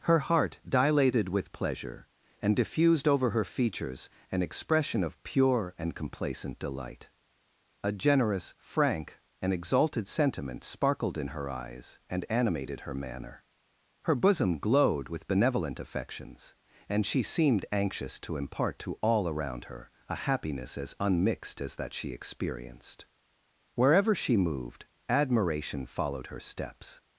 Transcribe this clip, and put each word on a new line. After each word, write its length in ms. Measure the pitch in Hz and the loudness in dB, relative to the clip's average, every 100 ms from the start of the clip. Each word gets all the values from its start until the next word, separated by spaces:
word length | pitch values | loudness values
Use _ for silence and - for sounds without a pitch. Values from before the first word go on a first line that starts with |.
Her 140 | - 165 | 4 2
heart 380 | - 170 95 - - | 4 2 2 -4 -2
dilated 600 | 127 139 151 135 120 87 | 2 4 6 6 4 2
with 220 | 95 - | 0 -2
pleasure, 560 | - 80 69 60 57 - _ _ _ | -4 -4 -2 -6 -10 -16 _ _ _
and 140 | 104 | 2
diffused 520 | 104 113 - 165 160 151 | 4 2 4 4 6 4
over 220 | 143 127 | 2 2
her 120 | 110 | 0
features 640 | 101 - 120 - 69 64 - _ _ | -2 0 0 0 -6 -6 -12 _ _
an 100 | 92 | -2
expression 640 | 87 - - 160 151 113 | 0 -4 0 0 2 0
of 180 | 85 - | -2 -4
pure 540 | - 135 131 123 90 - | -2 2 4 4 -2 -4
and 160 | 82 | -4
complacent 640 | - 73 - 80 65 73 62 | -2 -6 -4 -4 -4 -6 -6
delight. 520 | 76 67 62 62 - _ _ _ _ _ _ _ | -6 -6 -8 -12 -20 _ _ _ _ _ _ _
A 80 | 104 | -4
generous, 640 | 104 143 139 110 95 - - | 0 2 4 2 0 -4 -16
frank, 600 | - - 143 85 76 - _ _ | -8 0 0 0 -6 -14 _ _
and 100 | 95 | -2
exalted 540 | 90 87 127 - 120 98 | 0 2 2 2 0 -4
sentiment 560 | - 143 - 69 64 | 0 0 0 -6 -6
sparkled 560 | - - 139 143 104 76 | -8 0 0 2 -2 -2
in 80 | 69 | -4
her 220 | 73 69 | -4 -6
eyes, 480 | 64 58 60 - - _ | -6 -8 -12 -14 -20 _
and 160 | 90 - | -6 -2
animated 500 | 113 117 78 64 67 | 0 0 0 -4 -8
her 140 | - | -6
manner. 480 | 67 65 62 58 - _ _ _ _ _ _ | -6 -6 -8 -10 -14 _ _ _ _ _ _
Her 100 | - | -2
bosom 420 | 131 185 190 101 80 | 2 2 4 2 2
glowed 500 | 107 135 131 76 67 | 2 4 4 2 -2
with 200 | 82 - | -8 0
benevolent 520 | 95 120 120 76 69 | 4 4 2 -2 -4
affections; 760 | 69 - 62 - 64 64 - _ _ - - | -6 -6 -6 -10 -12 -14 -18 _ _ -20 -4
and 160 | 104 | -2
she 160 | 104 139 | 0 0
seemed 460 | 107 - 151 107 - | 0 2 4 4 2
anxious 480 | 104 101 - 67 - | 0 0 -2 -8 -8
to 160 | - 76 | -6 -4
impart 420 | 71 - 113 - | -4 -2 -4 -2
to 180 | - - | -8 -2
all 260 | 110 113 90 | 0 2 0
around 360 | 76 71 62 | -2 -4 -6
her, 260 | - 60 58 _ - | -10 -12 -14 _ -8
a 60 | |
happiness 640 | 82 - 135 80 67 64 - | -6 -2 -2 -2 -4 -6 -6
as 160 | 69 - | -8 -2
unmixed 640 | 101 87 101 98 - - | 2 4 4 0 -6 -6
as 140 | 71 | -6
that 180 | - 65 | -6 -8
she 220 | - 73 | -6 -8
experienced. 880 | 60 - - 85 60 62 60 - - - _ _ _ _ _ _ | -8 -10 -4 -4 -4 -10 -14 -14 -16 -18 _ _ _ _ _ _
Wherever 400 | - 127 170 202 | 2 6 6 4
she 240 | 202 - 110 | 0 2 4
moved, 480 | 87 69 60 - - _ - | 4 0 -6 -12 -20 _ 0
admiration 760 | 127 143 120 90 76 - 73 64 | 0 4 4 4 0 -2 -6 -6
followed 420 | - 73 69 64 | -2 -2 -4 -8
her 120 | 62 | -10
steps. 640 | - - 67 - - - _ | -10 -8 -8 -8 -16 -16 _